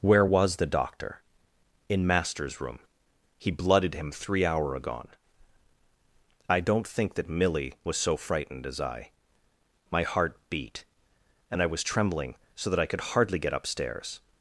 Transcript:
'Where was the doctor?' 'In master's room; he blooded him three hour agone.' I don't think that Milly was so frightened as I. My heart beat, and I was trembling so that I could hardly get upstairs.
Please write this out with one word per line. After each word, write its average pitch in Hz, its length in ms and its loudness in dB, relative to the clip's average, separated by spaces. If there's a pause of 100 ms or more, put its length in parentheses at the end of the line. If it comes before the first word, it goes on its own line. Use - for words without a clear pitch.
'Where 101 220 8
was 95 320 4
the 87 120 0
doctor?' - 560 -4 (640)
'In 95 180 2
master's 82 540 0
room; 60 180 -8 (580)
he - 140 -2
blooded 90 460 4
him 76 160 -8
three 92 340 -2
hour 78 300 0
agone.' 60 340 -8 (1400)
I 90 120 4
don't 104 280 0
think - 280 -2
that 78 120 -4
Milly 80 460 0 (100)
was 82 140 -4
so 82 180 0
frightened 71 520 -6
as 67 120 -10
I. 60 300 -6 (800)
My 85 140 0
heart 85 360 -2 (120)
beat, 67 340 -8 (640)
and 87 140 0
I - 20 4
was 80 160 -2
trembling 80 540 -2 (200)
so - 140 -6
that 175 100 2
I - 60 2
could - 160 -4
hardly 95 380 0
get 78 140 -2
upstairs. - 680 -6 (220)